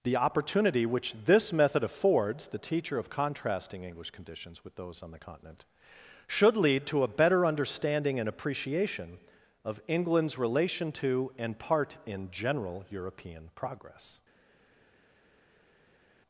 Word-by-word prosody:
The 125 Hz, +1 st, +1 dB
opportunity 150 Hz, -, +2 dB
which 125 Hz, +1 st, -2 dB
this 205 Hz, 0 st, +6 dB
method 150 Hz, -3 st, +4 dB
affords 150 Hz, -, +1 dB
the -, -, -8 dB
teacher 165 Hz, +1 st, -4 dB
of -, -, -6 dB
contrasting 140 Hz, -, -4 dB
English 85 Hz, -2 st, -11 dB
conditions 85 Hz, 0 st, -16 dB
with -, -, -18 dB
those 90 Hz, -1 st, -13 dB
on 85 Hz, -, -15 dB
the 80 Hz, -, -18 dB
continent -, -, -19 dB, 0.6 s
should 220 Hz, +3 st, +5 dB
lead 145 Hz, -7 st, +3 dB
to 145 Hz, -4 st, +1 dB
a -, -, +2 dB
better 170 Hz, -, +5 dB
understanding 150 Hz, -2 st, 0 dB
and 110 Hz, -2 st, -2 dB
appreciation 135 Hz, -, -4 dB, 0.5 s
of 110 Hz, -1 st, -7 dB
England's 165 Hz, -3 st, +1 dB
relation 155 Hz, +6 st, 0 dB
to 130 Hz, -1 st, -2 dB
and 115 Hz, -2 st, -6 dB
part 155 Hz, +5 st, -1 dB
in 95 Hz, -3 st, -9 dB
general 100 Hz, -4 st, -4 dB
European 90 Hz, -4 st, -12 dB
progress. -, -, -12 dB
135 Hz, 130 wpm, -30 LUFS, 100-160 Hz, 0.6 s, this